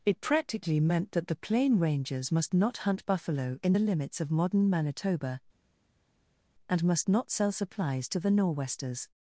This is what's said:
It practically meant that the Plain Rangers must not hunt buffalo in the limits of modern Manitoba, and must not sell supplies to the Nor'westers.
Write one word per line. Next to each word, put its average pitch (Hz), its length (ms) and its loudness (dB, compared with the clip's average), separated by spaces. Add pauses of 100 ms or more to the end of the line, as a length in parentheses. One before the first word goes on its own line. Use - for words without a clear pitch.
It 196 160 2
practically 220 600 0
meant 170 320 2
that 175 160 -2
the 160 80 -2
Plain 247 420 2
Rangers 139 540 0
must 160 240 0
not 202 220 2
hunt 196 300 -2
buffalo 139 580 -2
in 185 100 2
the 185 80 4
limits 185 420 0
of 151 120 -2
modern 185 360 2
Manitoba, 151 720 -2 (1300)
and 175 140 2
must 175 260 2
not 208 220 2
sell 202 220 0
supplies 143 560 -4
to 180 100 -4
the 202 140 0
Nor'westers. 143 760 -2 (240)